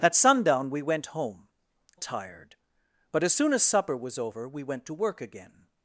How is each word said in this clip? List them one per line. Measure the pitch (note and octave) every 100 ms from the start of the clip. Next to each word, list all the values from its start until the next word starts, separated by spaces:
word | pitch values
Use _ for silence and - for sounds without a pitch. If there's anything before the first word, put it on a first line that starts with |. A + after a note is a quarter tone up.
At | F3
sundown | - B3+ C4+ F3+ C3 C3+
we | C#3+
went | C#3+ D#3+ - D#3
home. | B2+ F#2 G2 _ _ _ _
Tired, | _ - A#2 F#2+ E2 - - _ _ _ _ _
but | D#3+
as | D#3+
soon | - D4+
as | C4
supper | - G#3 F#3
was | C3 B2 C3
over | A2+ A2 B2
we | D3
went | C3+ C3 B2
to |
work | D#3 G#3+ -
again. | A#2 G2+ F2+ _ _ _